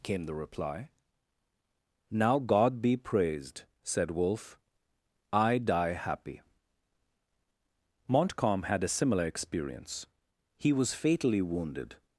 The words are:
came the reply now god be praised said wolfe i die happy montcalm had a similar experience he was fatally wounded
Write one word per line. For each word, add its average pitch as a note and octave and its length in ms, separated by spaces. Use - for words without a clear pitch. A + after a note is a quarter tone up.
came F#2 220
the D#2 80
reply D#2 560
now A2 300
god A#2 420
be B2 160
praised D#2+ 640
said F2 280
wolfe F2+ 460
i A2+ 280
die F2 340
happy D2 480
montcalm B2 560
had F#2+ 200
a F2+ 40
similar G2+ 380
experience - 840
he D3 160
was C3 220
fatally C3+ 460
wounded D#2+ 560